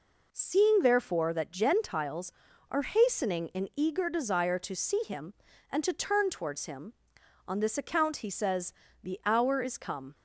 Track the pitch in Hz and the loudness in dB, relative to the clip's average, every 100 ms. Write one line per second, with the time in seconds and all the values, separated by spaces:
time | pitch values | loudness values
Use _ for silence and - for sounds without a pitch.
0 | _ _ _ - - 381 427 427 262 247 | _ _ _ -12 0 4 6 6 6 4
1 | - 170 160 165 151 180 226 392 - 165 | 2 0 0 0 -4 0 2 2 0 -2
2 | 147 156 185 _ _ - _ 277 262 427 | -2 -4 -10 _ _ -20 _ -4 0 6
3 | 480 - 226 170 170 190 190 - 311 294 | 6 4 -2 -2 -2 -4 -4 -2 -2 0
4 | 349 330 226 175 180 180 - 190 - 403 | -2 -4 0 0 2 0 -4 -6 -2 -2
5 | 415 151 156 - _ - _ 294 302 - | -2 -6 -8 -14 _ -20 _ -4 -2 -4
6 | - 415 392 - 156 143 - 135 180 - | -2 0 0 -2 -6 -6 -10 -10 -12 -16
7 | _ _ _ _ - 196 214 285 - 339 | _ _ _ _ -6 -2 0 -2 -2 0
8 | 311 311 208 - 196 185 180 _ - _ | 0 -2 -8 -2 0 0 -4 _ -20 _
9 | 180 180 202 226 254 269 254 - - 147 | -10 -4 0 2 2 0 -4 -8 -8 -8
10 | 131 - | -8 -16